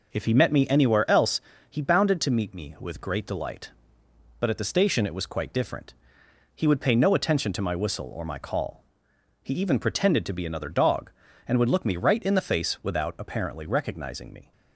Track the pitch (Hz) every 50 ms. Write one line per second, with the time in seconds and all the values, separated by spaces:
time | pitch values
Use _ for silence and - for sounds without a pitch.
0 | _ _ - 113 - 117 113 127 160 - 151 143 135 - 139 147 139 120 110 107
1 | 107 - 202 180 139 - - - _ - - - _ _ - 156 143 - 170 185
2 | 208 196 196 165 - 151 123 113 107 - - 87 76 71 78 - 98 87 82 -
3 | - 95 90 107 104 - 101 82 78 64 52 50 - - - _ _ _ _ _
4 | _ _ _ _ _ - - - - 113 107 - 104 - - 180 196 202 - -
5 | 104 92 78 92 - - - 92 80 71 - 127 123 - - - - - - _
6 | _ _ _ _ _ _ _ _ _ _ _ - - 151 147 131 - 139 117 117
7 | 139 196 202 139 - - 156 139 - 107 90 - 101 90 87 87 104 101 - -
8 | 71 60 - 80 82 80 73 69 - - 98 90 71 - - - _ _ _ _
9 | _ _ _ _ _ _ _ _ _ - 139 170 196 190 147 107 - 117 - -
10 | - 196 165 110 85 - 92 87 87 82 82 78 73 73 85 127 151 156 87 -
11 | - - _ _ _ _ - _ _ - 127 120 123 117 160 185 - 113 90 87
12 | 101 139 208 233 - 190 202 98 - - 95 82 80 - - - - - 85 82
13 | 78 82 - - - - - 117 95 80 60 78 78 82 110 147 - - - 85
14 | 71 65 62 - 64 53 50 50 - _ _ _ _ _ _